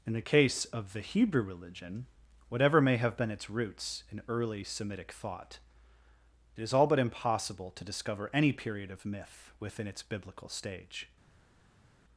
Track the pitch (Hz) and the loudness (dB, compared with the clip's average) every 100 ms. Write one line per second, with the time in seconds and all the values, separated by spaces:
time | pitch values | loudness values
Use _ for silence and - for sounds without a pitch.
0 | - 113 - 151 135 - - 117 98 107 | -2 -4 6 6 6 2 -4 -6 -6 -10
1 | - 196 233 147 98 87 90 90 90 101 | -2 2 4 4 0 -8 -12 -12 -8 -8
2 | 127 - - - - 120 139 156 135 120 | -10 -18 -20 -20 -6 4 6 8 6 6
3 | 120 - 113 104 - 110 110 - - - | 2 0 -4 -4 -6 -4 -4 -6 -10 -10
4 | - 107 - 117 117 104 95 - 107 95 | -10 -14 -6 -2 -2 -4 -8 -6 -6 -6
5 | 82 - 107 92 - - - - - - | -10 -10 -8 -8 -12 -20 -20 -20 -20 -20
6 | _ _ _ _ _ - 110 131 147 143 | _ _ _ _ _ -10 2 4 6 6
7 | 123 - 120 110 - 98 92 - 92 98 | 4 0 0 0 -2 -8 -12 -10 -10 -6
8 | - 104 101 139 151 - 117 104 95 95 | -6 -6 -2 4 4 2 -4 -6 -8 -8
9 | 104 101 - - - - 101 - 104 - | -8 -8 -10 -18 -20 -10 -10 -6 -8 -8
10 | - 107 95 - - - 104 90 87 - | -8 -8 -8 -14 -12 -8 -8 -10 -12 -14
11 | - _ _ _ _ _ _ _ _ _ | -14 _ _ _ _ _ _ _ _ _
12 | _ | _